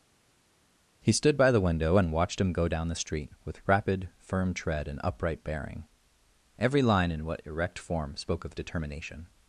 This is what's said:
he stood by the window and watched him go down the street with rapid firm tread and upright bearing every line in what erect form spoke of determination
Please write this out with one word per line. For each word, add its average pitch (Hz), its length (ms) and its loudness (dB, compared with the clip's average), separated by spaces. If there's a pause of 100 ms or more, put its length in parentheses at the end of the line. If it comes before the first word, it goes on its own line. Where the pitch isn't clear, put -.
(1040)
he 117 80 4
stood 147 260 2
by 131 140 6
the 117 100 6
window 82 360 4
and 85 160 4
watched 82 260 0
him 92 140 2
go 85 160 2
down 82 180 -2
the 82 80 -2
street 76 340 -6 (140)
with - 240 -12
rapid 98 400 2 (120)
firm 92 340 -2
tread 76 340 -4
and 73 160 -8
upright 85 400 -4
bearing 76 420 -8 (720)
every 135 240 2
line 95 280 4
in 78 140 -4
what 80 220 -6
erect 80 320 -4
form 76 400 -4
spoke - 260 -4
of - 100 -10
determination 80 760 -8 (180)